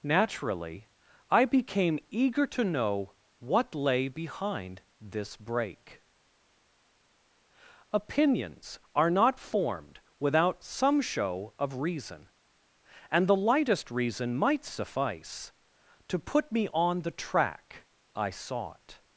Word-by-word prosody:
Naturally, 110 Hz, -, 0 dB, 0.4 s
I 240 Hz, -, +7 dB
became 195 Hz, -, +2 dB
eager 265 Hz, +5 st, +2 dB
to 250 Hz, -2 st, -1 dB
know 105 Hz, -, -1 dB, 0.2 s
what 160 Hz, -, +1 dB
lay 135 Hz, -3 st, +1 dB
behind 135 Hz, -, -6 dB, 0.2 s
this 105 Hz, 0 st, -8 dB
break. 115 Hz, -4 st, -6 dB, 1.9 s
Opinions 260 Hz, +7 st, 0 dB
are 160 Hz, +3 st, +5 dB
not 235 Hz, +9 st, +5 dB
formed 100 Hz, -, -3 dB, 0.2 s
without 160 Hz, +5 st, +3 dB
some 280 Hz, +2 st, +2 dB
show 100 Hz, -, -3 dB
of 140 Hz, -2 st, -3 dB
reason, 130 Hz, -, -5 dB, 0.8 s
and 170 Hz, +4 st, +4 dB
the 200 Hz, +1 st, +6 dB
lightest 230 Hz, -, +3 dB
reason 120 Hz, 0 st, -2 dB
might 285 Hz, -, +2 dB
suffice -, -, -5 dB, 0.6 s
to -, -, -1 dB
put 300 Hz, -2 st, 0 dB
me 220 Hz, -3 st, +1 dB
on 175 Hz, +2 st, +2 dB
the 170 Hz, -, -3 dB
track -, -, -2 dB, 0.3 s
I -, -, -2 dB
sought. -, -, -9 dB
160 Hz, 105 wpm, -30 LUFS, -, 1.9 s, I